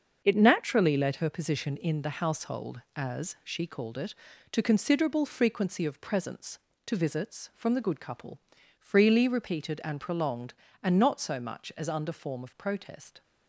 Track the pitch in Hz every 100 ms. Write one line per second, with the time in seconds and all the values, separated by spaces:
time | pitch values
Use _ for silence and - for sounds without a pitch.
0 | _ _ 202 202 220 392 - 240 170 139
1 | 139 - 156 - 156 143 147 139 170 151
2 | 147 - 165 156 - 120 113 123 _ -
3 | 135 123 165 - - - 170 - 113 120
4 | 185 - - - _ - - 220 - 285
5 | 320 311 294 - 233 - 190 - 156 -
6 | - 196 - - - - _ _ - 202
7 | 160 151 202 - - _ 233 254 202 147
8 | - - - - _ _ _ _ _ 202
9 | 214 226 247 240 - 165 - 151 156 147
10 | - 170 151 120 123 _ _ _ 196 180
11 | 262 - - 135 120 - - - 156 156
12 | 151 160 147 127 127 - 196 202 - -
13 | - - _ _